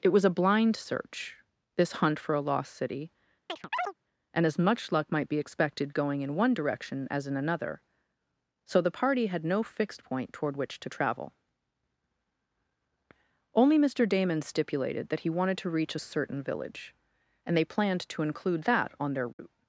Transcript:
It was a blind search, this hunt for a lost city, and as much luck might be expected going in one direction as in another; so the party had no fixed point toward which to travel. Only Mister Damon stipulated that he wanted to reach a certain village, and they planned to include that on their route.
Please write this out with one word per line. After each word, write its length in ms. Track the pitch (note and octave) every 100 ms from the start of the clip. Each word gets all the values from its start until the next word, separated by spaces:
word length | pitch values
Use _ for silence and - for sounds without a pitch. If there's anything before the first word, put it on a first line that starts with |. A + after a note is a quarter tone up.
It 80 | F#3+
was 160 | G3
a 60 | F#3+
blind 440 | F3+ F#3 G#3+ A3+
search, 640 | G#3+ - C3 - - - - _ _ _
this 180 | - F3
hunt 240 | - D#3+ D3+
for 160 | -
a 80 | D3+
lost 320 | C#3+ C#3 C#3
city, 380 | - B2+ C3+ D#3+ _ _ _ - F4+ - E5 F5+ F4 _ _ _
and 100 | -
as 140 | E3 D3+
much 320 | F3+ A#3 -
luck 200 | D#3+ D3+
might 160 | D#3 C#3
be 120 | D3
expected 560 | - - D3+ - D3
going 260 | D3 C#3+ C#3+
in 140 | C#3
one 180 | D3+ B3
direction 540 | A3 D3 G#2+ - C3+ C3+
as 160 | C#3+
in 100 | C#3
another; 460 | C#3 D3 E3+ - - _ _ _ _ _ _ _ _
so 140 | - F#3
the 120 | F3
party 360 | - C4 C4 A3
had 160 | F3
no 200 | D#3+ G3
fixed 420 | A3+ - G#3+ -
point 300 | - C3 A#2+
toward 240 | - D3+ C#3
which 240 | C3 -
to 80 | B2+
travel. 420 | - C3+ A#2+ C#2 _ _ _ _ _ _ _ _ _ _ _ _ _ _ _ _ _ _ - _ _ _
Only 220 | - C4+ D#4
Mister 280 | C#4+ -
Damon 360 | A3 F#3+ F#3 D#3+
stipulated 680 | - - D3 C#3+ B2+ - -
that 140 | D#3
he 80 | E3
wanted 280 | E3 F#3 F#3+
to 100 | F3+
reach 260 | D#3+ D#3
a 40 | D#3+
certain 440 | - D#3 C#3 C#3
village, 540 | C3+ - - - - _ _ _ _ _
and 100 | -
they 100 | E3+
planned 440 | D#3+ - G#3 F3+ -
to 140 | -
include 400 | D3+ D3+ F#3+ E3
that 320 | D#3 A#3 - -
on 140 | C#3+
their 140 | C3+ A#2+
route. 240 | - - _